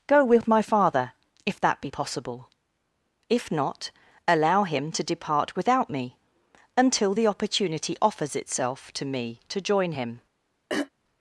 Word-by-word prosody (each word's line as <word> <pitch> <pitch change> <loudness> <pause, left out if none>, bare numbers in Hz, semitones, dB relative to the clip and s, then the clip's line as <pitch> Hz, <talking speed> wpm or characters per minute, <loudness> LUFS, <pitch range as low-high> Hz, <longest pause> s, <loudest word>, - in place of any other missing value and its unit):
"Go 290 -1 +7
with 235 -1 +5
my 220 -1 +6
father, 170 - +2 0.3
if 205 -5 -2
that - - +2
be 145 - -8
possible. 130 -3 -7 0.8
If - - 0
not, - - -3 0.4
allow 170 +4 +5
him 150 -2 -3
to 180 - -1
depart 160 -1 -2
without 245 +6 +2
me 130 -3 -6 0.6
until 240 -6 +4
the 225 +1 +2
opportunity 190 -6 -1
offers 205 -10 0
itself 125 +2 -4
to 150 - -5
me 120 -4 -6
to 200 - -4
join 190 -2 +1
him." 120 -5 -7
170 Hz, 140 wpm, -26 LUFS, 135-210 Hz, 0.8 s, Go